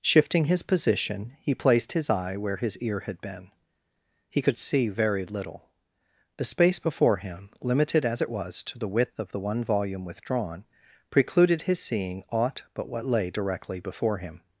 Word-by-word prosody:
Shifting 155 +1 +5
his 180 +2 +2
position, 120 - +1
he 140 - -1
placed 125 -3 +3
his 160 -3 0
eye 95 -3 0
where 100 -1 -4
his 110 +2 0
ear 105 -5 -3
had 95 -4 -9
been. 95 -1 -11 0.8
He - - 0
could - - +1
see 130 -5 +2
very 100 -2 0
little. 100 0 -9 0.7
The - - -2
space 175 +1 +5
before 150 -10 +2
him, 95 +1 -12
limited 150 +5 +2
as 120 -1 0
it - - +1
was 95 -6 -3
to - - -6
the 110 - -3
width 115 +5 -1
of 100 -3 -6
the 100 - -5
one 105 +4 -3
volume 100 -4 -2
withdrawn, 90 0 -5 0.5
precluded 170 +4 +4
his 185 -2 +2
seeing 95 -4 0
aught 115 +4 -1
but - - -7
what 115 -1 -6
lay 115 -8 0
directly 95 -1 -5
before 105 +3 -3
him. 90 -4 -12
110 Hz, 175 wpm, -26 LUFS, 95-130 Hz, 0.8 s, Shifting